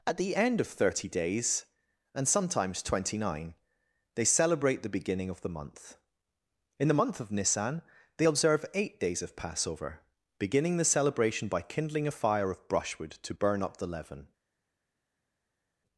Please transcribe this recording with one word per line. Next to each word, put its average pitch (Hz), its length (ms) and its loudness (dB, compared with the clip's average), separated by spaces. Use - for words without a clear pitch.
At 165 100 0
the 185 180 0
end 226 240 2
of 139 80 0
thirty - 400 2
days, 92 600 0
and 135 120 0
sometimes 120 540 0
twenty 101 380 -2
nine, 82 340 -4
they 117 100 0
celebrate 147 560 4
the 101 160 -4
beginning 92 320 -2
of 90 120 -8
the - 80 -6
month. 76 460 -10
In 139 80 2
the 156 80 4
month 220 240 2
of 107 120 -8
Nisan 107 520 0
they 156 80 4
observe 156 400 4
eight 196 240 -4
days 87 240 -2
of 85 140 -10
Passover, 80 640 -6
beginning 147 400 2
the 165 80 2
celebration 123 640 2
by 92 120 0
kindling 151 480 -4
a 147 40 0
fire 104 420 0
of - 160 -10
brushwood 80 440 -2
to - 100 -8
burn 101 320 2
up - 140 -6
the 92 100 -6
leaven. 73 400 -10